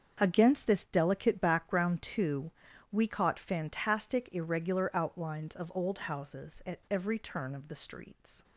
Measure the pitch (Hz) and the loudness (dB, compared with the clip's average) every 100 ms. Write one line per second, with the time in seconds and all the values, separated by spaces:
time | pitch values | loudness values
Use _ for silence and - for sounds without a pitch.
0 | _ - 196 175 233 285 - 196 - 185 | _ 0 4 8 8 6 4 2 4 4
1 | 165 196 240 185 175 165 - 180 175 175 | 4 4 2 2 2 2 2 0 2 0
2 | - - 165 143 160 _ - - _ 202 | -2 -2 0 0 -4 _ -20 -20 _ 0
3 | 226 - 175 - - 175 156 - 220 214 | 0 2 0 0 -4 -4 -4 -4 -2 -2
4 | - 254 240 180 165 165 165 185 185 180 | 0 -4 -2 -6 -2 -2 0 0 0 0
5 | 160 - 160 156 156 - 170 190 180 196 | -2 -4 -6 -6 -8 -8 -6 -4 -4 -4
6 | - 143 139 135 151 - - 170 _ 196 | -6 -6 -8 -12 -14 -12 -12 -12 _ -4
7 | 190 220 - - 135 139 147 151 - 62 | -2 -6 -6 -6 -6 -8 -12 -12 -12 -12
8 | - - - - _ | -14 -20 -20 -20 _